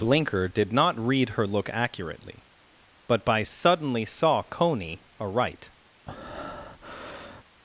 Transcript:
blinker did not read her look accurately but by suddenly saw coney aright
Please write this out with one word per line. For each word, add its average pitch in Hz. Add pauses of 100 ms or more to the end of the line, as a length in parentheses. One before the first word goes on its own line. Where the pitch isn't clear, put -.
blinker 117
did 101
not 147
read 127
her 113
look 101
accurately 82 (580)
but 113
by 110
suddenly 143
saw 139
coney 98 (180)
aright 104 (1900)